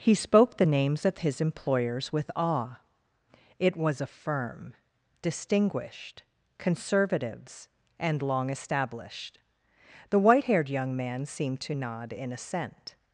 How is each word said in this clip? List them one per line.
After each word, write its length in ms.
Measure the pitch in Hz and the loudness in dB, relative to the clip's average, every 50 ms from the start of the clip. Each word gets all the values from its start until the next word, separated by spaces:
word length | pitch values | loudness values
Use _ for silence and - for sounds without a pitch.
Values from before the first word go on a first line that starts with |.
He 140 | - 226 214 | 6 6 4
spoke 420 | - - - - 208 247 247 - | 4 4 6 8 8 8 6 4
the 80 | - | 2
names 420 | 190 160 147 139 135 139 147 151 - | 4 4 4 4 2 2 0 0 0
of 120 | 190 - | -2 -2
his 240 | - - 151 135 - | 0 -2 -2 0 0
employers 720 | 160 160 - - - - 135 127 120 120 120 131 - - | -2 -2 -2 -4 -2 0 0 2 0 -2 -4 -6 -6 -4
with 180 | - 151 151 - - | -4 -4 -4 -4 -4
awe. 420 | - 170 170 160 131 120 131 123 - _ _ _ _ _ _ _ _ _ _ - _ _ _ _ _ | -2 0 0 0 0 -2 -4 -10 -18 _ _ _ _ _ _ _ _ _ _ -20 _ _ _ _ _
It 160 | 180 185 180 | 0 0 2
was 260 | 165 160 156 143 - | 2 0 0 0 0
a 60 | 143 | -4
firm 680 | - - - - 165 151 135 123 117 - - - - - _ _ _ _ _ _ _ _ _ | -8 -8 -10 -4 -2 -2 -2 -2 -4 -8 -12 -16 -16 -18 _ _ _ _ _ _ _ _ _
distinguished, 1000 | - 170 - - - _ 208 202 208 190 - 127 120 - - - - - - - _ _ _ _ _ _ _ | -4 -4 -4 -4 -2 _ 2 2 2 2 0 -4 -6 -6 -14 -16 -18 -18 -18 -20 _ _ _ _ _ _ _
conservatives, 1080 | - - 185 175 - - - 202 196 196 190 190 147 131 113 - 120 123 - - - - _ _ _ _ _ _ - | -4 0 0 0 0 0 0 2 2 2 2 0 -2 -2 -6 -8 -10 -16 -18 -20 -20 -20 _ _ _ _ _ _ -4
and 240 | - 165 156 143 | -2 -2 0 0
long 260 | 143 139 135 131 131 131 | 0 0 0 0 0 -2
established. 920 | 135 - - - 147 139 135 120 120 117 - - - - - - _ _ _ _ _ _ _ _ _ _ _ - - - - _ | -4 -6 -6 -4 -2 -2 -2 -2 -6 -12 -12 -14 -14 -14 -14 -14 _ _ _ _ _ _ _ _ _ _ _ -20 -20 -20 -6 _
The 100 | - 202 | 2 6
white 240 | 196 220 240 277 - | 6 8 6 6 4
haired 260 | - 220 170 151 135 | 2 2 2 2 0
young 260 | 139 135 131 131 131 | -2 -2 -2 -2 -2
man 300 | 127 127 123 123 127 139 | -2 -4 -4 -4 -6 -6
seemed 360 | - - - 156 131 131 127 | -8 -6 -4 -4 -4 -4 -6
to 120 | - - | -4 -6
nod 400 | 151 139 131 120 113 113 117 110 | -4 -4 -4 -6 -6 -8 -10 -10
in 220 | 110 - 131 127 | -8 -8 -8 -8
assent. 640 | 123 123 - - - 175 143 107 - _ _ - - _ _ _ | -8 -10 -10 -8 -6 -6 -6 -6 -10 _ _ -20 -20 _ _ _